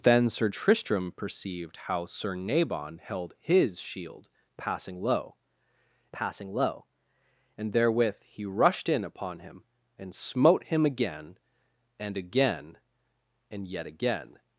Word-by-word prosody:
Then 120 0 +8
Sir 110 -1 +1
Tristram 105 - +2
perceived 90 -4 -7
how 85 -1 -3
Sir 95 +2 -5
Nabon 95 - -1
held 90 -1 -7
his 160 - +4
shield - - -10 0.3
passing 90 -1 -5
low - - 0 0.8
passing 100 -1 -5
low, - - 0 0.7
and 110 0 -4
therewith 115 -1 +4
he 105 - -11
rushed 95 -1 +3
in - - +2
upon - - -8
him - - -17 0.3
and 95 -1 -11
smote 150 - +5
him 160 -1 +3
again 105 - -2 0.6
and 105 -1 -5
again 95 - +1 0.7
and 100 -2 -8
yet 95 - -6
again. - - -3
105 Hz, 125 wpm, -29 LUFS, 90-120 Hz, 0.8 s, Then